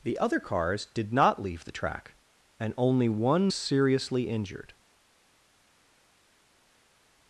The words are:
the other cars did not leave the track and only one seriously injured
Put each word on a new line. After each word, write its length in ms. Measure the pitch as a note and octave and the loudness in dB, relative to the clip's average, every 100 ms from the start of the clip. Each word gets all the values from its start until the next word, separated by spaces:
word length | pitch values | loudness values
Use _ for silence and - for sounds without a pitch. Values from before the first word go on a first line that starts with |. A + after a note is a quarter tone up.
the 140 | A#2+ - | -4 -2
other 220 | A3+ D#4 | 0 -2
cars 480 | - F#2 E2+ G2+ - | -2 0 0 -2 -4
did 260 | - G#2+ | -6 -2
not 280 | B2 D#3+ - | 4 4 2
leave 240 | G2 E2+ | -6 -6
the 60 | - | -10
track 440 | - D#2 D2 - - _ _ _ _ | -6 -6 -6 -14 -20 _ _ _ _
and 140 | A2 | -6
only 340 | - B2+ C3 A#2+ | 0 2 4 2
one 440 | G#2+ A#2+ E3 G3 | 2 2 2 2
seriously 760 | - - C#3 C#3 C3 - B2+ B2 | -2 0 2 4 2 0 -4 -2
injured 440 | A2+ G2 - - - _ _ _ _ _ _ _ _ _ _ _ _ _ _ _ _ _ _ _ _ _ _ _ _ | -4 -4 -10 -16 -20 _ _ _ _ _ _ _ _ _ _ _ _ _ _ _ _ _ _ _ _ _ _ _ _